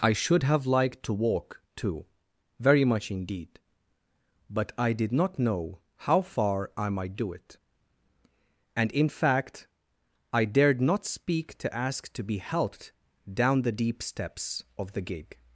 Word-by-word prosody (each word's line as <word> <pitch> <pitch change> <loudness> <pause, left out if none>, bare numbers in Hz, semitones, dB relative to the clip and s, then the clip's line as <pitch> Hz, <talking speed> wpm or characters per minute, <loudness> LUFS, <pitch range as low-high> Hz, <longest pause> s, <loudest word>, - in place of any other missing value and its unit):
I 110 0 +7
should 170 +9 +3
have 145 0 +3
liked 130 0 +2
to 110 - -2
walk, 115 +3 -1
too, - - -4 0.5
very 140 +3 +7
much 115 -5 +1
indeed; 95 -3 -7 0.9
but 105 +1 -2
I 120 -1 +2
did 110 -1 -1
not 180 +9 +1
know 95 -8 -1 0.2
how 185 - +4
far 105 - -1
I 105 -1 -2
might 95 -1 -4
do 105 -3 -3
it; 90 - -19 1.2
and, 115 -1 +2
in 150 +2 +3
fact, 135 -3 0 0.7
I 115 -2 +4
dared 140 +3 +5
not 175 +11 +2
speak 160 -2 -3
to - - -4
ask 130 +3 -3
to - - -6
be 100 0 -3
helped 95 - -3 0.4
down 130 +6 +4
the 120 -1 0
deep 115 +1 -2
steps - - -5
of 100 0 -7
the 100 - -3
gig. 90 -4 -9
115 Hz, 155 wpm, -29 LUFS, 100-135 Hz, 1.2 s, I